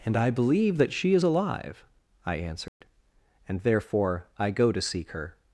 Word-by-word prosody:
"And 110 -1 -1
I 115 +2 +3
believe 155 - +2
that 140 -3 +3
she 185 +1 +1
is 185 -1 +5
alive," 180 +3 -1 0.4
I - - -3
answered, 80 +1 -10 0.6
"and 95 0 -5
therefore 100 -4 0
I 100 -1 0
go 115 +3 +3
to 95 - -3
seek 90 -4 -4
her." - - -10
115 Hz, 175 wpm, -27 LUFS, 95-150 Hz, 0.6 s, is